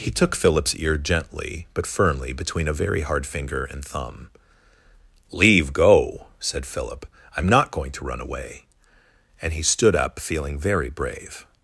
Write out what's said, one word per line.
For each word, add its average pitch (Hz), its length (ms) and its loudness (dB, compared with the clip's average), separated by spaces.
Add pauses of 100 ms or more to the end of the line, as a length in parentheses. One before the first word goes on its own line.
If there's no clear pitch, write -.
He - 80 -4
took 175 260 2
Philip's 78 420 2
ear 78 200 0
gently 80 760 -4
but - 100 -2
firmly 67 480 0
between 80 340 -4
a 76 60 -2
very 80 280 -2
hard 73 260 -2
finger 67 400 -6
and 67 180 -12
thumb. 60 460 -10 (1000)
'Leave 87 440 6
go,' 80 540 6 (120)
said - 240 -4
Philip, - 400 -8 (320)
'I'm 87 140 2
not 131 200 6
going 69 220 -6
to - 140 -10
run 62 160 -6
away.' 65 420 -10 (760)
And 82 100 -2
he 80 100 -4
stood 101 320 4
up 67 240 -2
feeling 73 400 -4
very 82 300 0
brave. - 580 -8 (180)